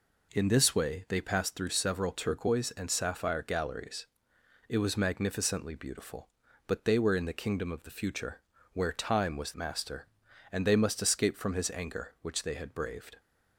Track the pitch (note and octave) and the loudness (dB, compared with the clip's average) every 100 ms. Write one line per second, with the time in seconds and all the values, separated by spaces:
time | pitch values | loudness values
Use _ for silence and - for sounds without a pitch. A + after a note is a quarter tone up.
0 | _ _ _ G2+ G2 B2 - G2 D2+ E2 | _ _ _ 0 4 6 6 4 0 -2
1 | - F#2 - F#2+ F2+ - F2+ - G2 F2+ | -2 -4 0 0 0 -2 -2 0 0 0
2 | F#2 - - - G2+ A#2+ A#2+ - F2+ - | -2 0 -2 0 2 2 0 -6 -2 0
3 | F2+ F2+ F2 E2 - E2+ D2+ B1+ - - | -2 -2 -2 -2 -2 -2 -2 -6 -10 -12
4 | - _ _ _ _ _ _ A2 G#2 G#2 | -14 _ _ _ _ _ _ 0 2 2
5 | F#2+ F2+ G2 - - F#2+ D#2+ D#2+ C2 - | 0 2 -2 0 -2 -2 -6 -10 -10 -10
6 | - - - _ _ _ - F#2+ - A2+ | -12 -14 -16 _ _ _ -4 0 4 4
7 | A2 F#2 E2+ - G#2+ G2 F2 E2 - - | 6 4 0 -2 -2 0 -2 -6 -10 -4
8 | G2 - - - _ _ _ F#2 F2 - | -4 -2 -8 -10 _ _ _ -2 -2 -2
9 | - A2 F#2+ C#2+ D2 - D#2+ - - C#2 | 0 2 2 -2 -6 -6 -4 -4 -6 -10
10 | - _ _ - - F#2 F#2+ G#2+ A2 - | -12 _ _ -20 -6 2 6 6 6 2
11 | G2 - G#2 - G2+ F2+ F2 - F2 - | 0 4 2 2 -2 0 -2 -4 -6 -6
12 | - _ E2 - E2 D2 D#2 - C2 A#1 | -10 _ -6 -4 -4 -6 -8 -6 -6 -6
13 | - - _ _ _ | -14 -20 _ _ _